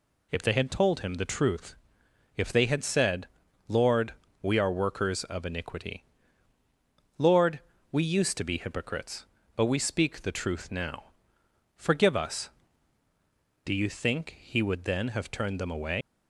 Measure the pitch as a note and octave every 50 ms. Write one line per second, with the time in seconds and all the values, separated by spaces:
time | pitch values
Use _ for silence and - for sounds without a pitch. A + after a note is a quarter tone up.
0 | _ _ _ _ _ _ - - - A2+ G#2+ C3 C3 C3 - - G3 G3 E3+ -
1 | - F#2 F2+ F2 F#2+ - - - D3+ A#2+ F2 D#2+ - - - - _ _ _ _
2 | _ _ _ _ _ _ _ - F#2+ - - A#2+ B2 A#2 D3 D3 - - - D3
3 | C3 G#2 F2+ F2+ F2+ - _ _ _ _ _ _ _ - G#2 A#2 A#2+ B2 A#2+ A#2
4 | A2+ A2+ - _ _ _ _ _ - G2 G#2+ A2 G2+ F#2+ F2+ F2+ G2 G2 - -
5 | G2+ F#2+ F#2 - - - F2 F2+ E2+ F2 E2 E2+ - - - E2+ - F2+ F2+ F2
6 | _ _ _ _ _ _ _ _ _ _ _ _ _ _ _ _ _ _ _ _
7 | _ _ _ - C#3 E3+ F3+ F3+ F3 E3+ D#3+ C3+ - _ _ _ _ _ - D3
8 | E3 D#3+ E3+ G3 F#3+ - - - F2 E2 F2 E2+ - F#2 - F2+ - - F2 E2
9 | - - - - - _ _ _ _ _ _ - A2+ A#2 C3 C#3+ - - - -
10 | D#3+ D3 - - - G2 F2+ - - G2+ F2+ - - - F#2 F2+ F2 D#2+ - -
11 | - - _ _ _ _ _ _ _ _ _ _ _ _ _ _ - - D#3 D3
12 | G#3 G3 C3+ F#2+ D#2+ - - - - - _ _ _ _ _ _ _ _ _ _
13 | _ _ _ _ _ _ _ _ _ _ _ _ _ - G2 G2 G#2 G2+ - -
14 | - A#2+ B2 D#3+ D#3+ - - - - - - A#2 G#2+ G2 F#2 F2 F2+ - F#2 F2+
15 | G#2+ B2+ G#2+ A2 F#2+ - - - A2 G2+ G2 F2+ F#2 F2 E2 D2+ D#2 D#2 E2+ G#2+
16 | - _ _ _ _